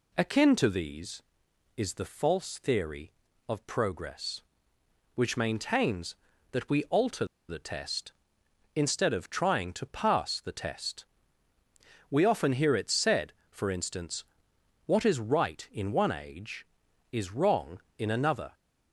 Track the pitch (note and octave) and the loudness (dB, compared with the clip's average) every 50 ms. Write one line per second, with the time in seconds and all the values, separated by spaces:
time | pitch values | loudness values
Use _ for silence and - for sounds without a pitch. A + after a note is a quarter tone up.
0 | _ _ _ - F3+ - - C#4 D4+ D4 C4 - - G#2+ F#2 F#2+ E2 D2 C#2+ D#2 | _ _ _ 0 0 2 4 6 8 8 8 6 4 4 4 2 -2 -4 -8 -10
1 | F2+ - - - _ _ _ _ _ _ _ _ _ _ _ - G#2+ F2+ - - | -10 -10 -12 -14 _ _ _ _ _ _ _ _ _ _ _ -4 -4 -4 -4 -6
2 | A#2+ - - - - D3+ F3+ F#3+ - - - - - - B2+ G#2 E2 D#2 D2 D2 | -8 -8 -4 0 2 2 2 0 -2 -8 -12 -6 0 0 2 2 0 -2 -8 -12
3 | D#2 - _ _ _ _ _ _ _ - A2+ G2+ _ - - C3 A2+ G2 F2 - | -14 -16 _ _ _ _ _ _ _ -6 -6 -6 _ -6 -2 0 0 0 -2 -6
4 | E2 C#2 C2+ - - - - - _ _ _ _ _ _ _ _ _ _ _ _ | -10 -12 -10 -10 -10 -10 -10 -12 _ _ _ _ _ _ _ _ _ _ _ _
5 | _ _ _ - B2 A2+ - B2 A2+ A2+ A2 G#2+ - - A3+ C4 B3 D3 G2+ F2 | _ _ _ 0 0 0 2 0 0 0 0 -2 -2 0 0 2 2 2 0 -2
6 | E2+ - - _ _ _ _ _ _ _ - B2+ - - C#3 D3 D3 _ - G3+ | -6 -10 -14 _ _ _ _ _ _ _ -6 -6 -2 0 0 0 0 _ 0 0
7 | B3+ B3+ - - A2 - _ _ _ - E2 D#2+ _ - - C#2+ C#2+ - - - | 2 0 -2 -4 -6 -6 _ _ _ -10 -10 -10 _ -8 -8 -8 -6 -6 -8 -8
8 | - - _ _ _ _ _ _ _ _ _ _ _ _ _ D#3 D3 C#3 - - | -8 -12 _ _ _ _ _ _ _ _ _ _ _ _ _ -2 0 0 0 0
9 | G3 E3 A#2+ F#2 - - - - E3 G3 F3+ A#2 F2 F2 F2+ - C3+ - - - | 0 0 0 -2 -4 -6 -4 0 2 2 2 2 0 -4 -6 -10 -10 -10 -8 0
10 | - A3 F#3 G#2+ - - - - _ F2+ - - - D#2+ B1+ - - - - - | 2 2 2 2 0 -2 -8 -6 _ -8 -8 -6 -6 -8 -8 -6 -10 -10 -10 -12
11 | - _ _ _ _ _ _ _ _ _ _ _ _ _ _ _ _ - - - | -20 _ _ _ _ _ _ _ _ _ _ _ _ _ _ _ _ -20 -20 -20
12 | _ _ C#3 C#3+ F3 A3+ G#3+ - - C#3+ B2+ B2+ D#3 D3+ B2+ G2+ - - - - | _ _ 2 4 6 4 4 4 2 2 2 4 4 4 4 2 2 0 -2 2
13 | - A3+ G#3 G#2+ D2+ - _ _ _ _ _ - G#2+ G2 F#2 F2+ F2 - - F#2 | 4 4 2 2 0 -4 _ _ _ _ _ -4 -2 -2 0 -2 -4 -6 -6 -8
14 | E2+ E2 - - - _ _ _ _ _ _ _ _ _ _ _ _ - E3+ G#3+ | -8 -6 -8 -10 -10 _ _ _ _ _ _ _ _ _ _ _ _ 0 0 4
15 | - A3+ E3+ B2 G#2+ G#2+ C3+ E3+ D3 F2+ D#2 - - - - A2+ G2 G2+ A2 E3+ | 4 2 2 2 0 2 2 2 2 0 -2 -10 -16 -10 -6 -4 -4 0 2 2
16 | G#3 F3 G2 D2 D2 C#2+ C#2+ E2+ G#2 - - - - _ _ _ _ _ _ _ | 2 2 0 -4 -6 -10 -12 -14 -12 -12 -14 -14 -16 _ _ _ _ _ _ _
17 | _ _ - A#2 G2+ F2 G2 B2+ F3 G#3 F3 G2+ D2 C#2+ F2 - _ _ _ - | _ _ -4 -4 -4 -2 -2 2 2 4 4 2 0 -6 -14 -16 _ _ _ -2
18 | A2+ G#2 A2 A#2+ C#3 D#3 D3 - D#2 C2+ - _ _ _ _ _ _ _ | 0 0 0 2 2 0 0 -2 -6 -10 -12 _ _ _ _ _ _ _